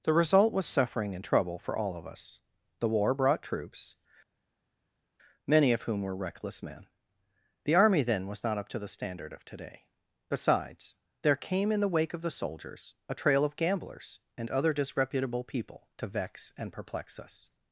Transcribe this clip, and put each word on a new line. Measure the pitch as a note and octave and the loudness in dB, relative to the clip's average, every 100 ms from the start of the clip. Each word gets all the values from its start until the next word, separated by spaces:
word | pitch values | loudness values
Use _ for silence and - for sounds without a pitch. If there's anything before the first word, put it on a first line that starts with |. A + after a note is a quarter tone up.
The | - | 4
result | D#3 E3 G3 A3 | 2 6 6 6
was | G3 | 2
suffering | - - B2 A#2+ G#2 | 2 2 2 0 -2
and | F#2 | -4
trouble | - B2 F2+ F2 | 2 2 2 -4
for | - - | -4 -2
all | G#2 | -2
of | F2 E2 | -4 -8
us. | - - - _ _ _ _ | -10 -10 -12 _ _ _ _
The | A2+ | 2
war | A2 G#2 | 4 2
brought | C3+ C3 D#3 | 4 2 2
troops, | - E2 D2 - - - _ _ _ _ _ _ _ _ _ _ _ _ _ _ - | -2 -6 -6 -10 -12 -14 _ _ _ _ _ _ _ _ _ _ _ _ _ _ 4
many | D#3 C#3 | 6 6
of | A#2 | 2
whom | - G2+ | 0 -2
were | G2 F#2+ | -2 -4
reckless | F#2 - G2+ - | -6 -6 -8 -6
men; | D#2+ C#2+ - _ _ _ _ _ _ _ - | -8 -12 -18 _ _ _ _ _ _ _ 2
the | E3 | 6
army | G#3+ F#3 | 6 6
then | A#2+ G2 F#2+ | 4 0 0
was | G#2 | -4
not | A#2 G#2 | -2 -2
up | G2+ | -4
to | A#2 | -6
the | G2+ | -6
standard | - G2+ F2+ D#2 | -4 -6 -6 -10
of | - - | -12 -14
today. | - F2 - _ _ _ _ _ | -12 -12 -14 _ _ _ _ _
Besides, | C#3 - A#2 D2+ - - - _ _ | 0 2 2 0 -10 -12 -12 _ _
there | D3+ C#3+ | 0 0
came | - F#3 G#3 | 0 -2 0
in | G#3 | 0
the | G3+ | 0
wake | E3+ D#3+ | 0 0
of | E3 | -4
the | E3 | -4
soldiers | - D#2 D#2 C2+ G#1 - - - | -2 -4 -6 -12 -12 -14 -16 -10
a | |
trail | C3+ D3+ C#3 | 0 2 4
of | D3 - | 2 0
gamblers | E3 G3 F2 - - - _ - | 0 0 -4 -10 -12 -12 _ -8
and | A#2 | -2
other | C3 D#3 | 0 2
disreputable | D3 C#3 - C3 C3+ B2+ B2 | 0 -2 0 0 0 -2 -4
people | B2 B2 - - _ - | -4 -4 -6 -12 _ -10
to | G2+ | -4
vex | G#2 F#2 - - - | -4 -4 -6 -8 -6
and | G#2+ | -8
perplex | - F#2+ E2 - - | -8 -8 -8 -8 -10
us. | - - - _ _ | -8 -8 -8 _ _